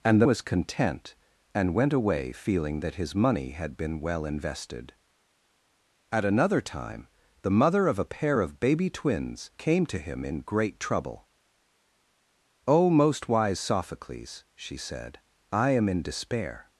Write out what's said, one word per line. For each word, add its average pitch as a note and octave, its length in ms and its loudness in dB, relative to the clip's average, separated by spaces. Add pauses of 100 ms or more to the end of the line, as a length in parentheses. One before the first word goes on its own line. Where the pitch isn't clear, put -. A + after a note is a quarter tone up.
And A2 180 8
the F#2+ 60 8
was A2 180 4
content, F2+ 720 -2 (400)
and F#2 200 0
went C#3 180 2
away E2+ 400 0
feeling D2+ 480 0
that D#2+ 140 -6
his E2+ 200 -6
money G2 360 2
had D2 260 -10
been D#2+ 240 -4
well E2 240 -4
invested. D2 680 -8 (1200)
At A2 140 0
another C3 360 2
time A#1 460 -12 (360)
the F#2+ 80 0
mother E3+ 360 4
of A2 120 0
a F2+ 60 0
pair D3 360 -2
of D2 180 -4
baby D#3+ 300 0
twins C#2+ 680 -4
came E3 300 2
to - 120 -6
him C2+ 240 -8
in C#2 180 -6
great G#2 380 -2
trouble. C2+ 480 -4 (1400)
"O E3+ 220 6
most D3+ 380 4
wise A2 320 2
Sophocles!" C2+ 840 -6 (120)
she - 220 -14
said, A#1+ 420 -12 (320)
"I A#2+ 200 2
am A2+ 180 4
in F2+ 120 0
despair! D2+ 680 -8 (120)